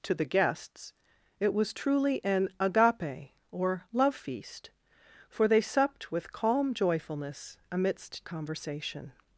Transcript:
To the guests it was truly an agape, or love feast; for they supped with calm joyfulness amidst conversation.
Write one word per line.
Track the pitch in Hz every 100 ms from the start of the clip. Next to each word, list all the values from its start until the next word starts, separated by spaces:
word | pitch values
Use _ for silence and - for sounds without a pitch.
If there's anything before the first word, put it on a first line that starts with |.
To | -
the | 165
guests | 147 190 175 - - - - _ _ _ _ _
it | 208
was | 208 214
truly | - 277 277 277 269
an | 202 190 190 _
agape, | 196 220 233 233 160 135 143 _ _
or | 180 185 185 _
love | 233 277 269
feast; | - 120 - - - _ _ _ _ - -
for | - 214
they | 220
supped | 208 - 277 _ -
with | 170 -
calm | - 220 262 277
joyfulness | 233 185 165 - 147 143 - - - _
amidst | 180 185 190 - -
conversation. | - 165 151 156 - 147 - 147 131 - _